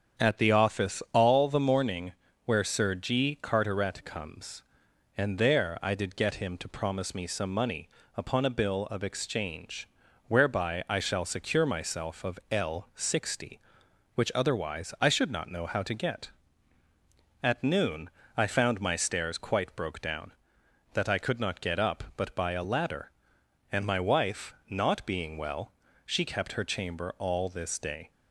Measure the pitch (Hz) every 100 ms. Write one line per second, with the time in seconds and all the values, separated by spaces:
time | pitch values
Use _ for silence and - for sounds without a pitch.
0 | _ - 113 - 110 107 110 - 95 -
1 | - 113 117 135 143 143 139 131 131 87
2 | 90 - _ _ - 107 98 - 101 92
3 | - 123 139 147 - 113 104 98 98 -
4 | - 80 76 - - - _ _ _ _
5 | _ - 101 95 117 147 87 82 95 98
6 | 98 - 104 - 98 87 - - 101 95
7 | 90 95 87 - 98 98 123 80 - -
8 | _ - - 131 135 120 101 95 101 101
9 | 98 - - 117 98 82 85 - - _
10 | _ _ _ 113 139 107 87 87 - 101
11 | - 98 87 95 - 160 156 85 - 87
12 | 80 - 98 87 _ 107 82 80 - -
13 | - 160 - - - - _ - _ _
14 | _ - 117 - 135 117 78 76 - -
15 | 147 - 226 104 76 87 85 104 95 110
16 | 175 - - _ _ _ _ _ _ _
17 | _ _ _ _ 123 120 131 190 151 78
18 | 85 _ - - 107 - 123 107 95 85
19 | - 90 82 82 - 110 90 - 80 -
20 | 82 78 - _ _ _ _ _ _ -
21 | 101 98 - 117 107 87 90 85 107 82
22 | - - 98 - 87 90 90 123 170 73
23 | - _ _ _ _ _ _ 101 101 95
24 | 92 151 104 - - - _ 95 117 202
25 | - 92 80 78 76 73 104 _ _ _
26 | - - 175 - 95 - 98 - 92 85
27 | 87 - 95 90 92 90 82 - 76 76
28 | 85 _ _